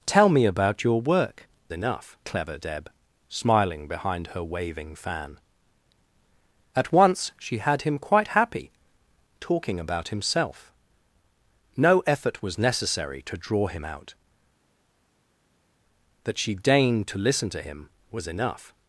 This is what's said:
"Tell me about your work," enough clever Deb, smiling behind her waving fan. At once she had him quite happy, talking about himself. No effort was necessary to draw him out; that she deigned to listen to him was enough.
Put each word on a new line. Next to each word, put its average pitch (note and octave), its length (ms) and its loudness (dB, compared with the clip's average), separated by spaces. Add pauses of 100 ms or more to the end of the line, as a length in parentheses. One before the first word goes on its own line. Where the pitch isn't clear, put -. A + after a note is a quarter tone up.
"Tell G#3 240 6
me C#3 160 6
about G2 380 2
your A#2 160 2
work," D#3 480 -2 (240)
enough A#2 540 -6
clever D#2+ 340 -6
Deb, D2+ 320 -10 (380)
smiling F#2+ 580 0
behind E2+ 420 -6
her F2+ 140 -8
waving E2 520 -8
fan. D2+ 440 -10 (1400)
At - 180 0
once F#3 460 4
she - 200 -6
had C#3+ 240 0
him D3 160 -2
quite G#3 300 2
happy, - 440 0 (680)
talking C#3+ 380 -2
about E2+ 300 -4
himself. A2 600 -4 (1040)
No F3+ 240 6
effort - 420 -2
was F#2+ 160 -4
necessary F2+ 640 -2
to - 140 -8
draw G2+ 320 -2
him D2+ 160 -8
out; D2+ 300 -12 (2000)
that - 160 -6
she G#2+ 160 -4
deigned A#2+ 540 4
to G2+ 100 -8
listen A2+ 300 0
to D#2 140 -8
him D2 280 -14 (220)
was A2 160 -8
enough. F#2+ 440 -6 (180)